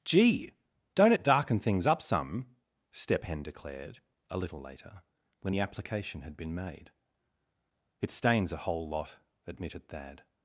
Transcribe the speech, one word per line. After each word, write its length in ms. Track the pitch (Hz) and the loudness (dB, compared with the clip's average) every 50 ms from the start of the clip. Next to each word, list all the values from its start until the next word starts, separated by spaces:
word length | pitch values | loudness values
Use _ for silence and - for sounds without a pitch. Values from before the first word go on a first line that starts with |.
| _ | _
"Gee! 480 | - 165 180 233 240 170 - - - _ _ _ _ _ _ _ _ _ | 6 6 8 8 8 6 2 -4 -10 _ _ _ _ _ _ _ _ _
don't 180 | - 196 226 | 6 8 8
it 100 | 233 - | 6 4
darken 380 | - 143 135 139 147 - 120 101 | 6 4 4 4 4 2 0 2
things 260 | - 117 101 95 87 | 2 2 2 4 4
up 160 | 143 160 - | 2 2 2
some," 540 | - - - 80 69 67 80 123 131 - _ _ _ _ _ _ _ _ | 0 0 0 0 0 -2 -6 -8 -8 -10 _ _ _ _ _ _ _ _
Step 320 | _ - - - - - - | _ -14 -2 0 0 0 0
Hen 200 | 90 80 76 71 | -4 -6 -4 -6
declared, 560 | 76 - - - 73 69 67 69 - 60 - _ _ _ _ _ _ | -8 -12 -12 -12 -12 -10 -10 -12 -14 -16 -18 _ _ _ _ _ _
a 80 | 90 | -6
little 220 | 95 95 82 85 73 | -4 -4 -4 -6 -10
later, 440 | 69 67 67 - - - - 92 _ _ _ _ _ _ _ _ | -12 -14 -16 -16 -18 -18 -20 -20 _ _ _ _ _ _ _ _
when 140 | - 95 | -4 -2
the 80 | 95 98 | 0 0
application 640 | 101 95 - - 98 - 113 104 98 - - 78 | -2 -2 -4 -10 -8 -6 -6 -6 -6 -6 -10 -10
had 140 | 69 82 76 | -12 -12 -10
been 180 | - 78 80 82 | -8 -6 -6 -4
made. 380 | 87 92 90 76 - - - _ _ _ _ _ _ _ _ _ _ _ _ _ _ _ _ _ _ _ _ _ _ | -4 -6 -8 -10 -12 -18 -20 _ _ _ _ _ _ _ _ _ _ _ _ _ _ _ _ _ _ _ _ _ _
"It 100 | - - | -6 -6
stains 400 | - - - 120 117 110 95 85 | -4 0 2 4 4 4 2 0
a 60 | 82 | -4
whole 300 | 80 - 92 85 82 82 | -4 -2 -2 -2 -2 -4
lot," 320 | 76 76 78 76 - - - _ _ _ _ _ | -4 -4 -4 -4 -6 -12 -20 _ _ _ _ _
admitted 400 | 85 85 - - - - 82 _ | -14 -10 -8 -10 -10 -10 -12 _
Thad. 360 | _ 82 73 69 69 71 - _ _ _ _ | _ -12 -12 -12 -12 -16 -18 _ _ _ _